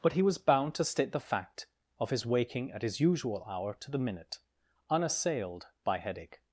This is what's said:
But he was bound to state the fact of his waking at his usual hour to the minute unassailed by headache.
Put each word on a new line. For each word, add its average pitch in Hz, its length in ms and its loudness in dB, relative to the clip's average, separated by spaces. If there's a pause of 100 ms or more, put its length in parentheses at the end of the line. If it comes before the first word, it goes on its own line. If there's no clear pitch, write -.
But 165 120 4
he 175 80 2
was 190 160 4
bound 143 380 4
to 160 100 0
state - 260 0
the 147 80 -4
fact - 500 -4 (320)
of 113 120 -2
his 117 140 0
waking 123 460 0
at 107 120 -8
his 113 180 -2
usual 135 480 2
hour 98 320 -4
to - 100 -12
the 139 80 -2
minute 101 400 -4 (500)
unassailed 147 800 -2 (180)
by 95 140 0
headache. 87 400 -8 (140)